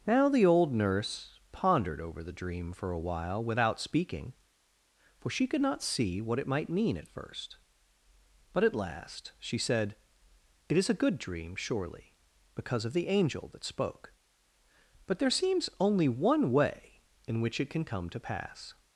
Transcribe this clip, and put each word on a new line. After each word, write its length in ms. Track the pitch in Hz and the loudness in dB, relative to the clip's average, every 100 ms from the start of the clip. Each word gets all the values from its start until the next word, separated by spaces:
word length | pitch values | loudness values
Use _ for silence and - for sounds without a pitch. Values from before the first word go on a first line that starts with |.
| - | 4
Now 220 | 254 277 | 4 6
the 140 | 269 | 8
old 300 | 185 170 165 | 8 8 6
nurse 640 | 117 101 95 - - - - _ | 4 4 2 -2 -8 -14 -20 _
pondered 500 | - 190 160 85 76 | 0 2 4 2 -4
over 220 | 82 80 | -8 -8
the 100 | 82 | -10
dream 400 | 87 90 87 87 | -8 -6 -4 -6
for 180 | 87 92 | -6 -4
a 80 | 85 | -4
while 440 | 85 85 85 101 | -2 -4 -2 -4
without 360 | 117 113 113 - | -2 2 2 0
speaking, 540 | - 143 175 78 123 - _ _ _ _ _ _ _ _ | -2 -2 -2 -6 -10 -14 _ _ _ _ _ _ _ _
for 100 | - | -6
she 160 | - | -2
could 160 | 254 302 | 0 2
not 220 | 269 - | 0 0
see 360 | - - 104 90 | -4 -2 0 -2
what 200 | 110 120 | -2 -2
it 80 | 139 | 0
might 220 | 139 160 | -2 0
mean 280 | 175 220 87 | 0 0 -2
at 140 | - | -6
first. 460 | - - - - - _ _ _ _ _ _ _ _ _ | -14 -10 -12 -12 -18 _ _ _ _ _ _ _ _ _
But 120 | 180 | 0
at 100 | 220 | 2
last 600 | 113 90 76 - - - _ | 0 -4 -8 -14 -16 -18 _
she 200 | - 117 | -6 -4
said, 360 | - 117 104 - _ _ _ _ _ _ _ | 0 0 0 -6 _ _ _ _ _ _ _
"It 80 | 156 | 0
is 120 | 196 | 2
a 80 | 190 | 2
good 220 | 277 160 | 2 0
dream 360 | - 85 82 | -6 -8 -8
surely, 600 | 95 - 117 87 - - _ _ _ _ | -10 -4 -4 -4 -10 -20 _ _ _ _
because 280 | - - 120 | -12 -4 -2
of 100 | 113 | 0
the 160 | 170 170 | -2 0
angel 400 | 202 160 - - | 2 2 0 -10
that 140 | - | -12
spoke; 520 | - - 110 - - _ _ _ _ _ _ _ _ _ | -10 -4 -4 -6 -20 _ _ _ _ _ _ _ _ _
but 140 | - 185 | -6 0
there 100 | 269 | 2
seems 400 | - 370 370 - - | 2 2 0 -2 0
only 300 | 202 202 147 | 2 4 2
one 420 | 120 190 311 175 | 2 2 4 4
way 520 | 127 127 - - _ _ _ - | 4 4 -2 -20 _ _ _ -4
in 120 | 113 | -2
which 200 | 117 - | 0 -2
it 100 | 139 | -4
can 160 | 160 | -4
come 240 | 156 95 87 | -4 -4 -6
to 100 | 117 | -8
pass. 540 | - 95 - - - - _ | -6 -6 -8 -14 -18 -20 _